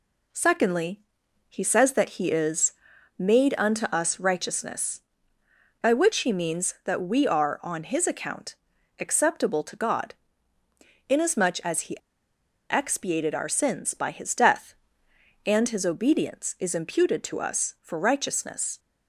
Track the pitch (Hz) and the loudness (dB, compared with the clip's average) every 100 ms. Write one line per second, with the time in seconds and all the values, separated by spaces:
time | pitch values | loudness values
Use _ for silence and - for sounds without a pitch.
0 | _ _ _ - 330 339 214 175 165 202 | _ _ _ 0 0 2 2 0 -4 -8
1 | _ _ _ _ _ - 190 220 262 233 | _ _ _ _ _ -6 2 4 4 4
2 | - - 180 160 156 160 - _ _ - | -2 -2 -2 0 0 0 -2 _ _ -20
3 | _ - 185 233 277 - 214 220 220 165 | _ -4 4 6 4 2 0 0 0 -2
4 | 170 - 185 180 - - - - - - | -2 0 0 0 -4 -6 -8 -8 -8 -8
5 | _ _ _ _ _ _ _ _ - 240 | _ _ _ _ _ _ _ _ 2 4
6 | 392 - 262 185 165 170 175 - - 185 | 4 4 -2 0 -2 -2 -4 -6 -4 -4
7 | 180 247 285 160 147 - - 165 160 277 | 0 2 2 2 2 -2 -6 -8 -4 -2
8 | 349 - 147 - - - _ _ _ - | -2 -4 -8 -8 -12 -18 _ _ _ -12
9 | 180 - 302 330 220 156 - - 226 156 | -4 2 2 2 -2 0 -4 -4 -2 -2
10 | - - _ _ _ _ _ _ _ _ | -4 -12 _ _ _ _ _ _ _ _
11 | _ 285 330 - 180 - 175 165 - - | _ 2 2 2 0 0 -4 -4 -6 -14
12 | _ _ _ _ _ _ _ 262 - - | _ _ _ _ _ _ _ -2 0 -4
13 | 190 160 151 143 151 - 285 170 - - | -2 0 0 -2 -2 0 0 0 -6 -4
14 | 143 160 233 - 226 - - _ _ _ | -4 -4 -8 4 4 4 -6 _ _ _
15 | _ _ _ _ - 208 240 214 185 156 | _ _ _ _ 0 2 2 0 -2 0
16 | 247 277 147 - - - 180 170 160 - | 2 2 0 -6 -10 -6 -4 -4 -2 0
17 | 349 160 - - - - - - - 165 | 2 0 -4 -6 -4 -4 -4 -8 -10 -2
18 | 208 277 - - - - - - _ _ | 0 0 -2 -6 -6 -8 -8 -8 _ _